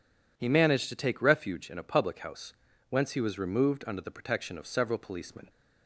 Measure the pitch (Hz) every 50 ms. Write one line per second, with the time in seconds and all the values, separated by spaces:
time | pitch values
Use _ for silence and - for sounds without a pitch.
0 | _ _ _ _ _ _ _ _ 123 120 139 160 165 156 139 127 - - 120 -
1 | - 127 113 - 117 139 156 151 - 104 87 80 - - 85 87 - - - 151
2 | 110 90 82 - - 82 80 - - - _ _ _ _ _ _ _ _ 127 131
3 | 139 - - 139 117 107 95 95 95 90 95 120 135 143 143 139 - 117 101 92
4 | 85 - - - _ - 120 104 - - 90 80 - - - 127 123 110 117 104
5 | - - 95 87 - - - - - - _ _ _ _ _ _ _